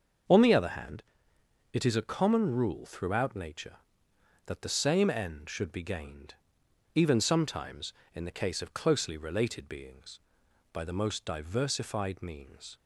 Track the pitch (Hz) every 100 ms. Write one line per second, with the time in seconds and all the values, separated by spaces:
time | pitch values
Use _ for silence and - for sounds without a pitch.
0 | _ _ - 190 240 165 85 - - 76
1 | _ _ _ _ _ _ _ 120 127 110
2 | - - 196 226 196 120 117 76 - -
3 | 92 107 135 104 82 - - - _ _
4 | _ _ _ _ - - - - 139 175
5 | 202 117 92 76 76 - 90 92 85 90
6 | 71 69 69 - _ _ _ _ _ 156
7 | 165 117 - 165 151 80 67 69 - _
8 | _ 82 87 - 98 - 85 - 160 147
9 | - 78 78 92 120 - 69 73 65 65
10 | - - _ _ _ _ _ 82 82 90
11 | 107 - - 80 80 110 139 - 120 110
12 | 98 92 87 73 67 - - -